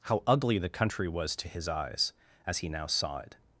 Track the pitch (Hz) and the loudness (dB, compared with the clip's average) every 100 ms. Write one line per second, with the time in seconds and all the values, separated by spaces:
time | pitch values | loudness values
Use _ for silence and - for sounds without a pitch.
0 | - 107 - 139 127 104 87 - 110 - | 2 2 6 4 6 2 0 2 0 2
1 | 90 85 78 - 82 87 80 78 69 - | -2 -2 -2 -4 -8 -6 -4 -2 -4 -2
2 | - _ _ _ - 87 85 78 76 - | -2 _ _ _ -4 -4 -2 -4 -2 -2
3 | 76 71 - - _ _ | -2 -6 -10 -20 _ _